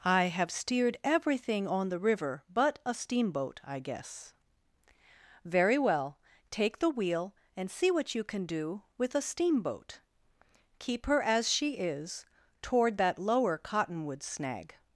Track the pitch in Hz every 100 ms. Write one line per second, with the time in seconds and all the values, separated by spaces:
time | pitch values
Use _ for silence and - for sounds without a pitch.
0 | 185 185 180 170 170 - - 247 247 240
1 | 277 320 320 269 - 208 196 190 190 175
2 | 208 214 143 135 _ 185 285 285 - 233
3 | - 247 220 143 131 - 135 139 131 123
4 | - - - _ _ _ _ _ _ _
5 | _ - - - 175 175 190 277 254 151
6 | 139 - _ _ _ - 214 - 339 254
7 | 185 170 190 _ _ - 185 - 370 339
8 | - 226 208 208 175 160 156 202 _ -
9 | 254 285 277 - 349 277 156 104 - -
10 | _ _ _ _ _ _ _ _ - 240
11 | - 285 220 226 226 - 294 262 180 143
12 | 160 - - _ _ _ - 247 233 202
13 | 185 170 196 247 226 160 - 214 - 170
14 | 151 139 - - 135 110 82 - _